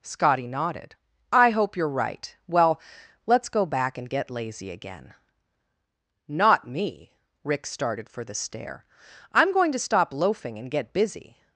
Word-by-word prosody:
Scotty 130 -2 +1
nodded. 155 +7 -5 0.4
"I 245 -1 +8
hope 215 -2 0
you're 165 -4 -1
right. 135 -2 -5
Well, 165 -2 +4 0.5
let's 245 +2 +3
go 210 -3 +1
back 130 -5 -2
and 125 0 -10
get 135 +1 -4
lazy 110 -5 -9
again." - - -14 1.1
"Not 200 +9 +4
me." 165 +12 -7 0.3
Rick - - -3
started - - -5
for - - -10
the - - -14
stair. - - -8 0.5
"I'm - - +6
going 370 -4 +4
to 255 - -3
stop 175 - +2
loafing 155 - -2
and 125 +4 -12
get 145 -7 -4
busy. 205 +2 -3
165 Hz, 150 wpm, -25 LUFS, 130-215 Hz, 1.1 s, I